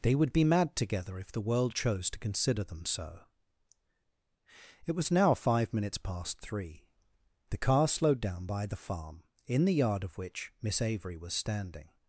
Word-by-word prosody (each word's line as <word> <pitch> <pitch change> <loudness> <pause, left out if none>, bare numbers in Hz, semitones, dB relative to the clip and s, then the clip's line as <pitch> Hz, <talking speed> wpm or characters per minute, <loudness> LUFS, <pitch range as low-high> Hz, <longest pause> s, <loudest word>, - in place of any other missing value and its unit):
They 120 +3 +4
would 155 +2 +3
be 160 - +6
mad 165 0 +4
together 95 -5 -3
if 95 -2 -13
the 115 - -4
world 120 +2 +1
chose 100 -6 +1
to - - -12
consider 105 0 0
them 85 -3 -13
so. - - -3 1.6
It 165 - -1
was 170 -1 -1
now 185 +1 +7
five 115 -2 +1
minutes 105 -2 -1
past 90 -1 -6
three. 90 -7 -9 0.6
The - - -3
car 135 +4 +5
slowed 155 -3 +3
down 90 -4 -5
by 100 +1 -3
the 105 - -6
farm, 80 -3 -9 0.2
in 130 +7 +3
the 195 - +4
yard 110 - +2
of 90 -5 -9
which 90 -1 -8
Miss 105 +1 0
Avery 100 -6 -3
was 85 +1 -8
standing. 85 -4 -4
105 Hz, 180 wpm, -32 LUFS, 90-130 Hz, 1.6 s, now